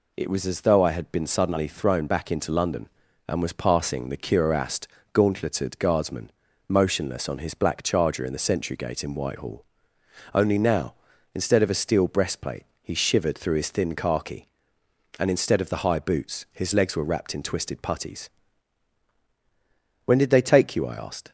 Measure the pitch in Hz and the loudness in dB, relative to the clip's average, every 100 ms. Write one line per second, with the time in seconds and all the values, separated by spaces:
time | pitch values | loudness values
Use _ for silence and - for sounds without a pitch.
0 | _ - - 95 92 85 110 101 90 82 | _ -8 -2 -2 -2 0 4 6 6 2
1 | 80 87 78 - 90 82 78 - 104 90 | -4 -4 -2 0 0 0 -4 -2 0 0
2 | 76 87 - 80 - 80 87 60 57 _ | 0 -4 -2 -6 0 0 0 -4 -12 _
3 | _ _ - 82 85 - 101 85 - 65 | _ _ -6 -2 -2 0 2 2 2 -6
4 | 62 69 - 95 78 78 65 - - _ | -6 -8 0 2 2 0 -2 -8 -12 _
5 | _ - 101 95 78 - 65 - 92 80 | _ 4 4 2 -6 -4 -6 -2 0 0
6 | 78 62 57 _ _ _ - 98 95 - | -2 -10 -12 _ _ _ 2 4 4 0
7 | 73 62 - 67 80 - 92 - - 92 | -4 -6 -6 -6 -8 0 -2 0 -2 2
8 | 82 76 64 67 - 92 - - 60 62 | 2 0 -6 -4 -2 -2 -4 -8 -8 -6
9 | 73 71 69 - 67 53 _ _ _ _ | -6 -6 -6 -6 -10 -12 _ _ _ _
10 | _ - - - 104 101 113 104 60 _ | _ -20 -2 2 2 2 2 0 -2 _
11 | _ _ _ - - 113 104 95 - 104 | _ _ _ -10 2 4 4 0 2 2
12 | 90 98 90 - 69 58 _ _ - 82 | 4 2 -2 -4 -10 -10 _ _ -8 -2
13 | - 110 80 71 92 78 73 - 85 78 | 2 2 0 -4 -2 -2 -2 -2 -2 -2
14 | 90 78 - 53 - _ _ _ _ _ | -2 -2 -4 -14 -16 _ _ _ _ _
15 | _ - 95 90 - 101 90 87 92 80 | _ -4 -2 -2 2 2 2 -2 0 0
16 | - 80 - - - - 92 101 95 85 | 0 -2 -2 -14 -14 -8 -2 0 0 -2
17 | 76 82 - 73 - 82 - 69 - 82 | -2 -4 -4 -10 -6 -6 -6 -8 -6 -6
18 | - - - _ _ _ _ _ _ _ | -8 -14 -18 _ _ _ _ _ _ _
19 | _ _ _ _ _ _ _ _ _ _ | _ _ _ _ _ _ _ _ _ _
20 | - 127 135 131 127 143 - 85 64 55 | 2 4 6 4 8 6 6 -2 -4 -8
21 | 53 - - | -12 -14 -16